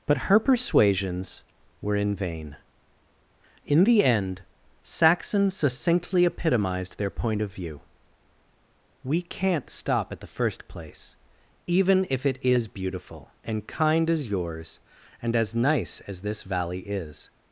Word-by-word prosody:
But 145 - +3
her 200 +2 +8
persuasions 100 - +2 0.4
were 105 0 -1
in 100 0 0
vain. 80 -6 -6 1.1
In 150 +5 +4
the 220 -1 +5
end 95 - +1 0.4
Saxon 190 +4 +3
succinctly 175 +4 +2
epitomized 95 - -1
their 100 -1 -2
point 110 -2 -2
of 100 -2 -4
view. 85 -7 -8 1.2
"We 155 +7 0
can't 180 -3 -2
stop - - -1
at - - -8
the - - -12
first - - -3
place, - - -11 0.5
even 190 +1 +3
if 130 +1 -2
it 130 -2 +1
is 125 -3 +3
beautiful 95 -2 -8
and 110 -2 -5
kind 160 +1 +2
as 155 -7 0
yours 85 -5 -5 0.4
and 115 0 -1
as 115 0 +1
nice 120 - +1
as 95 -2 -8
this 105 +1 -2
valley 90 -1 -3
is. 90 -7 -7
115 Hz, 135 wpm, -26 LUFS, -, 1.2 s, her